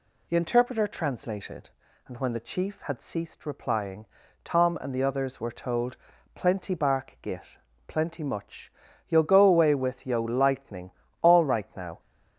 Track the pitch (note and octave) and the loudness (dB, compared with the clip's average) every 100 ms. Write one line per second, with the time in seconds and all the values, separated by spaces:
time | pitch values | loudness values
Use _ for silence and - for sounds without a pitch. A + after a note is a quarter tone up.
0 | _ _ _ E3+ E3+ A#3+ A#3+ A3 G#3 - | _ _ _ -2 4 2 2 0 -2 -2
1 | D#3 B2 - G#2+ - D2 - _ _ _ | -4 -4 -6 -6 -8 -14 -14 _ _ _
2 | - A#2+ B2+ A#2 - - G3 - - C3 | -16 -4 -4 -4 -4 -4 -4 -6 -8 -8
3 | - E3 E3 - D3+ C#3 - A2 G2+ F#2+ | -6 -6 -6 -10 -10 -8 -2 -2 -2 -8
4 | A2 _ _ _ - E3+ E3+ E3+ C#3+ C3 | -14 _ _ _ -2 2 2 0 -4 -2
5 | C3+ C3+ C3+ - A#2 - - A#2+ B2 - | -2 -2 -6 -4 -8 -6 -4 -2 -2 -8
6 | _ _ _ - F3+ F#3+ - F3+ C#3+ C3+ | _ _ _ -2 0 0 -4 -2 0 -2
7 | - _ G#2 F2+ - - _ _ - D#3 | -4 _ -8 -8 -10 -20 _ _ -6 -4
8 | E3 - D3 G#2+ - - - _ - _ | -4 -4 -4 -6 -8 -18 -18 _ -20 _
9 | _ D#3+ D3+ F#3+ G3+ E3+ D#3 C#3+ B2+ B2+ | _ 0 6 6 8 6 4 2 -2 -4
10 | C3 A#2+ A2+ B2 C3+ C3+ _ F#2+ F2+ _ | -2 -2 0 2 2 2 _ -12 -12 _
11 | _ _ E3+ F3 D3+ A#2 - - F2 E2 | _ _ 4 6 4 -2 -2 -10 -10 -12
12 | _ _ _ | _ _ _